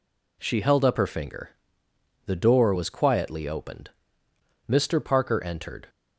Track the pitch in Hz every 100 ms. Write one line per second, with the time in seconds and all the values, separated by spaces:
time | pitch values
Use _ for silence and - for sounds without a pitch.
0 | _ _ _ _ - 113 98 143 127 -
1 | 104 82 71 - - _ _ _ _ _
2 | _ _ - 92 110 127 113 92 87 -
3 | 143 110 - 80 73 76 - 50 - _
4 | _ _ _ _ _ _ - 127 - 160
5 | - 135 127 110 90 85 - 57 - _
6 | _